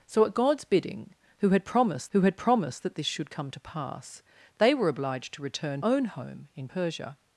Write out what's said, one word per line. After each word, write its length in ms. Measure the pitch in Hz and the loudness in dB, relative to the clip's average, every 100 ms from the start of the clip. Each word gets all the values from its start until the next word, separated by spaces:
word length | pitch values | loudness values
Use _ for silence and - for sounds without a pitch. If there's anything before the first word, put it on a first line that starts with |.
| _ | _
So, 180 | 214 | 2
at 80 | 214 | 4
God's 320 | 233 262 294 | 4 2 2
bidding, 500 | - 185 - 202 - _ _ _ | 2 0 2 -10 -14 _ _ _
Who 100 | 202 | 4
had 160 | 196 | 4
promised 460 | - 240 247 131 - | 4 2 2 0 -2
Who 100 | 202 | 2
had 160 | 190 - | 2 2
promised 460 | - 240 147 - | 2 2 2 -4
that 120 | 185 | -6
this 120 | - 147 | -4 -6
should 240 | - 151 | -6 -8
come 200 | - 139 | -8 -10
to 100 | - | -12
pass, 600 | - 160 131 127 - - _ _ - _ | -12 -8 -8 -10 -14 -20 _ _ -20 _
they 160 | 226 | 4
were 140 | 285 180 | 6 2
obliged 440 | 135 135 131 - | 0 -2 -4 -8
to 100 | - | -10
return 380 | 139 - 151 139 | -10 -6 -6 -2
own 220 | 208 269 233 | 0 0 -2
home 420 | - 135 135 139 | -6 -12 -14 -16
in 140 | - | -14
Persia. 520 | 131 185 170 156 131 143 _ | -10 -4 -4 -4 -12 -14 _